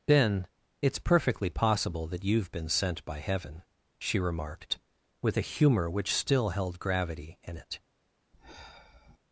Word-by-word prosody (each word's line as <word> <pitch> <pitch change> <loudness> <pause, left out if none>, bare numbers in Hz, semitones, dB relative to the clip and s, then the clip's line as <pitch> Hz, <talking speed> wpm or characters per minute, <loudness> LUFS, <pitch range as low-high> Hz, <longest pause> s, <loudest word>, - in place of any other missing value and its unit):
"Ben, 110 - +5 0.3
it's 140 - +2
perfectly 125 - +2
possible 85 -4 +1
that 90 +3 -7
you've 100 -2 +1
been 80 -1 -6
sent 85 0 +1
by 75 - -7
Heaven," 85 -1 -4 0.4
she - - 0
remarked, 85 -5 -3 0.4
with - - +1
a - - 0
humor 115 - +4
which 100 +2 0
still 130 -7 +3
held 90 -2 -3
gravity 90 -4 -3
in 85 - -9
it. 80 - -9
90 Hz, 135 wpm, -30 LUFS, 85-105 Hz, 0.4 s, Ben